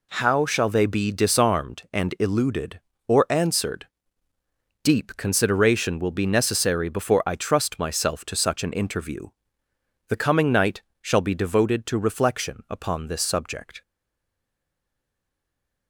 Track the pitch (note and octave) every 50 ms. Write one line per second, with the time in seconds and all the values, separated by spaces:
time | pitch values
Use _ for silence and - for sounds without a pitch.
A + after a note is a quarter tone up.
0 | _ _ - - B2 A#2+ C3 C#3+ D3+ D3 - - A#2+ G#2+ G#2 A2 G#2+ G#2 G2+ G#2
1 | G2+ G#2 G2+ F#2 G#2+ G2+ - - A#2+ A2+ G2+ D#2+ C#2+ B1 A#1+ - - _ - G#2
2 | F2+ F#2 - _ G#2+ G2 G2 A2 B2+ C3+ G#2 E2 C#2 - - - _ _ _ _
3 | _ - A#2 C3+ - _ C#3 D#3 F3 E3+ - - - D#2+ - - - _ _ _
4 | _ _ _ _ _ _ _ _ _ _ _ _ _ _ _ _ _ D3 D#3 A2+
5 | - - - - - G2+ F#2+ - A#2+ G2 G2 F#2+ G#2+ A2+ A#2+ A2 - F#2+ F2 D#2+
6 | F2 F2+ E2 F#2+ G2 F#2+ G2+ A2+ - - G#2 - - - F2 E2+ E2+ E2+ D#2+ G2
7 | - - G#2+ - - - F2+ E2+ - - D3+ D3+ - - - - E2+ D#2+ D#2 -
8 | - D#2+ D#2 - - - - - - F#2 D#2+ - - F2 - G2 G2+ G2 - F2+
9 | D#2 D#2+ C2+ G1+ - - _ _ _ _ _ _ _ _ _ _ _ _ _ _
10 | _ _ G#2+ - - C#3+ D3+ D#3+ D#3 C#3+ B2+ G#2+ F#2+ G#2 - - _ _ _ _
11 | - - - G#2+ F2 G2+ F#2+ E2+ G2+ F2 F#2+ G#2+ A2 A2 A#2+ A#2 A2+ - B2+ A2
12 | G2 A2 - - B2+ B2 - - - - - - - _ - - - - F2 D#2+
13 | D#2 D#2 E2+ - - - - F2 D2+ - - - - - - - _ _ _ _
14 | _ _ _ _ _ _ _ _ _ _ _ _ _ _ _ _ _ _ _ _
15 | _ _ _ _ _ _ _ _ _ _ _ _ _ _ _ _ _